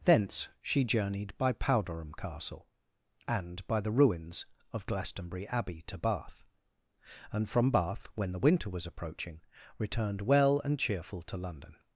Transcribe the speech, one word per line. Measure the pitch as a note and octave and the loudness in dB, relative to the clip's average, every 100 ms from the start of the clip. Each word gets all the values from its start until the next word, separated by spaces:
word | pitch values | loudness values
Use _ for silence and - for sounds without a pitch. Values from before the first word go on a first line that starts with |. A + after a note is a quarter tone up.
Thence | - F3 G3 - - _ | 8 6 4 -4 -8 _
she | - C#3+ | -2 0
journeyed | B2 A2+ G2+ G2 G#2 - | 2 2 0 -2 -6 -2
by | C3 | -2
Powderham | B2 - A#2+ F#2 E2 D#2 | 0 2 2 2 -6 -8
Castle, | - F2 E2 - - _ _ _ _ _ _ - | -8 -8 -6 -8 -10 _ _ _ _ _ _ -2
and | A2+ F2 F2+ - | -2 -2 -10 -2
by | A2 | 0
the | G#2 | 2
ruins | A#2 C#3 E2+ E2 E2+ - - _ | 6 6 6 -6 -10 -10 -18 _
of | A2 - | -8 -2
Glastonbury | G2 F#2 - F2 F2+ G2 | -2 -2 -6 -6 -6 -4
Abbey | B2 G2+ D#2+ | -2 -2 -8
to | - E2+ | -10 -4
Bath, | A2+ G2+ - - - _ _ _ _ _ - - - | -2 -2 -6 -18 -20 _ _ _ _ _ -20 -20 -6
and | G#2+ G#2+ | -4 0
from | A#2+ B2+ | 2 4
Bath, | A2+ F2 G#2 - | 4 0 -6 -8
when | - G2 | -4 -4
the | F2+ | 2
winter | C#3+ F3+ G2+ | 4 4 0
was | F2+ E2+ | -6 -6
approaching, | - E2 - E2+ D#2+ _ - - - | -8 -10 -8 -10 -10 _ -20 -20 -6
returned | A2 - G#2+ G2 | -2 0 0 -2
well | G#2 C#3+ C#3 C#3+ | 2 4 6 2
and | C#3 D3 | 0 -2
cheerful | - F#2+ - F2+ | 0 -2 -4 -10
to | - F#2 | -8 -6
London. | F2+ D#2 D2 - _ | -6 -10 -16 -20 _